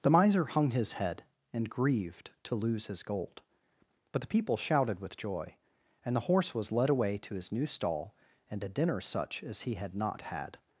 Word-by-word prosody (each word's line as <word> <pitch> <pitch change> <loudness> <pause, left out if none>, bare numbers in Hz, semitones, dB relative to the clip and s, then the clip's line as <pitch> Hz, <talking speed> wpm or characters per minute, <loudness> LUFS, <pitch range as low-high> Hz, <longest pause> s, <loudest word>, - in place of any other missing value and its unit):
The - - +6
miser 180 +2 +8
hung 145 +1 +3
his 120 -3 +2
head, - - -3 0.3
and 115 -2 -2
grieved 120 -9 0
to 125 - -2
lose 110 0 0
his 100 -4 -4
gold; - - -5 0.7
but - - -1
the - - -8
people 220 0 +2
shouted 130 - +2
with 95 - -9
joy, 90 -7 -6 0.5
and 120 0 0
the 115 - +2
horse 180 +2 +3
was 110 -2 -2
led 125 +5 +4
away 105 -8 +3
to 105 - -10
his 90 0 -4
new 125 +7 0
stall - - -3 0.4
and 105 -1 -5
a 100 - -3
dinner 95 - +1
such - - -2
as - - +2
he 120 - -2
had 100 -2 -7
not 105 +1 -2
had - - -7
115 Hz, 200 wpm, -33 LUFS, 100-140 Hz, 0.7 s, miser